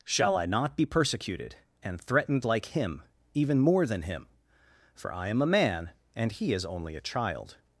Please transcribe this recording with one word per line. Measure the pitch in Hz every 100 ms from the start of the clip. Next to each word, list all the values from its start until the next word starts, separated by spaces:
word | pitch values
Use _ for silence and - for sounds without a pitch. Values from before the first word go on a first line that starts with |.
"Shall | - - 104
I | 95
not | 87 107 139
be | -
persecuted, | 151 165 151 - - 90 - - _ _
and | 98 90
threatened | - 131 143 139
like | 120 113 -
him, | 165 101 71 - _ _
even | 147 143 139
more | 143 185
than | 151 98
him? | 78 78 67 _ _ _ _ _ _
For | - -
I | 90 92
am | 117
a |
man, | 147 202 139 85 85 - _
and | - 113
he | - 202
is | 95
only | 87 87 82
a | 78
child." | - 127 110 67 50 - _ _